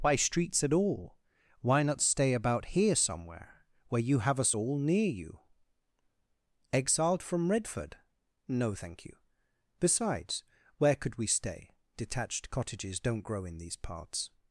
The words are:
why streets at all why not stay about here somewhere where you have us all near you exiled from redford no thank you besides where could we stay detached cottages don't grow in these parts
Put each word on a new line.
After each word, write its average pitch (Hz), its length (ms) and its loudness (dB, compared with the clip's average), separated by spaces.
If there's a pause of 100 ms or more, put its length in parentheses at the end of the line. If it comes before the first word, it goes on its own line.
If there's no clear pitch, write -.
why 147 140 4
streets - 480 0
at 143 100 2
all 175 440 0 (440)
why 135 220 4
not 143 180 0
stay 135 320 4
about 120 320 0
here 190 300 4
somewhere 85 680 -4 (220)
where 120 140 0
you 127 180 4
have 131 200 2
us 127 160 2
all 120 260 0
near 180 300 2
you 90 320 -8 (1300)
exiled 160 500 2
from 175 300 0
redford 208 460 -2 (500)
no 123 280 0
thank 87 320 -12
you - 120 -18 (600)
besides 175 640 0 (360)
where 147 160 6
could - 220 -4
we 113 100 -2
stay - 460 -4 (240)
detached - 540 -6
cottages 101 500 -6
don't 113 220 -2
grow 98 220 -6
in 85 120 -10
these 85 200 -10
parts - 540 -10 (200)